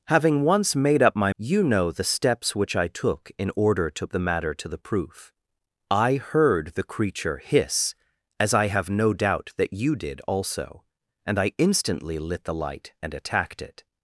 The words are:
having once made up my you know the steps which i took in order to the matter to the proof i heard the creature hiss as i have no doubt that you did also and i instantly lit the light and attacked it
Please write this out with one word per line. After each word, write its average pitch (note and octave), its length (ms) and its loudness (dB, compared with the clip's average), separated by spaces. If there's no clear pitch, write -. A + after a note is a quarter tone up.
having D3+ 360 4
once G3 320 2
made C#3+ 260 4
up A#2+ 140 6
my G2 220 2
you E3 260 0
know G2 280 2
the F#2 120 -6
steps - 520 -2
which G2+ 200 -2
i F2 120 0
took - 500 -4
in G2 180 -2
order G2 360 2
to - 200 -8
the F#2 80 -2
matter E2+ 340 -2
to - 160 -12
the D#2 80 -8
proof - 560 -6
i A2+ 260 2
heard B2 600 0
the F#2+ 80 -4
creature F2 540 -4
hiss - 580 0
as G#2 140 2
i G#2+ 140 4
have F#2+ 220 0
no G#2 240 2
doubt F#2+ 440 0
that - 160 0
you B2+ 220 -2
did C#2+ 260 -8
also - 640 -4
and G2+ 120 -2
i G2 200 0
instantly E2 640 0
lit E2 240 -6
the E2+ 100 -6
light C#2+ 480 -8
and D#2+ 120 -8
attacked - 480 -4
it - 220 -16